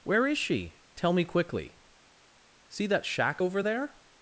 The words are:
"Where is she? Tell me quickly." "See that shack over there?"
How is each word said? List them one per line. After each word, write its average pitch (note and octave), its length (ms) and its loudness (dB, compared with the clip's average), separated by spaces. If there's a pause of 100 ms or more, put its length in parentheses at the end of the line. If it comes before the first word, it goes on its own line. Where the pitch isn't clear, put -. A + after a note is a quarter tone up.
"Where A3+ 240 2
is D4 100 0
she? C#3 480 -4 (100)
Tell F3 180 2
me F3+ 100 4
quickly." E3 520 -2 (920)
"See - 200 -4
that G3 180 0
shack C#3 380 0
over F#3 200 0
there?" A3+ 420 -4 (200)